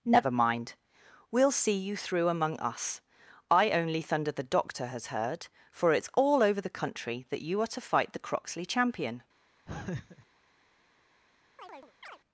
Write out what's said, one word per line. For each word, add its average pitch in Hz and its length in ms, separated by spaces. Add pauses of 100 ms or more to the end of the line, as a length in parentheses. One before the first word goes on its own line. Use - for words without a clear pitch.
"Never 233 280
mind. 117 440 (540)
We'll 262 220
see 214 260
you 196 180
through 175 320
among 160 320
us. - 420 (500)
I 196 200
only 165 300
thunder 151 300
the 143 120
doctor 131 440
has 123 200
heard, 127 400 (240)
for 170 220
it's - 220
all 277 280
over 202 180
the 190 80
country 123 600
that - 120
you 180 200
are 226 60
to - 140
fight - 320
the - 60
Croxley - 460
Champion. 165 580 (3000)